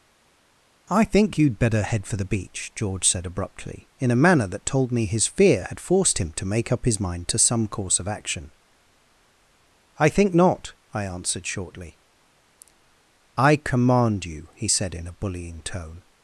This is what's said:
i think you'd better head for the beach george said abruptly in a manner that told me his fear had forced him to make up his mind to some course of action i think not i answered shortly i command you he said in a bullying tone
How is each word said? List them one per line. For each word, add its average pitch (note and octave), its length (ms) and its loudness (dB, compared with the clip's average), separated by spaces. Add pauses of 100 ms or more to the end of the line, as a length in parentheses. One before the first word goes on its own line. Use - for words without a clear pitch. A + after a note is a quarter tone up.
(920)
i G#3+ 140 4
think G3 340 4
you'd D3 220 2
better A2 240 2
head G#2+ 240 -4
for - 80 -6
the G2 100 -4
beach - 480 -6
george F#2+ 340 -4
said F#2 200 0
abruptly - 600 -10 (100)
in B2 120 0
a B2 140 4
manner D#3 220 4
that F#2 180 -8
told C3 280 0
me A#2 120 0
his G#2 220 0
fear C#3+ 380 4
had - 160 -10
forced - 380 0
him D#2+ 160 -4
to - 100 -6
make G#2+ 260 -2
up B2 140 -2
his G#2+ 160 2
mind F2 280 -4
to A#2 100 -2
some A2+ 280 2
course F#2+ 320 -2
of F2 80 -6
action F#2 460 -10 (1400)
i D3+ 120 2
think G3 240 2
not E3+ 420 2 (180)
i G#2 120 -4
answered F2+ 420 -8
shortly F2+ 520 -10 (1400)
i C#3+ 200 6
command B2 680 2
you D#2 300 -12
he G#2 140 -6
said F#2 260 -2
in E2+ 140 -10
a F2 60 -12
bullying F2 500 -8
tone E2+ 420 -10 (180)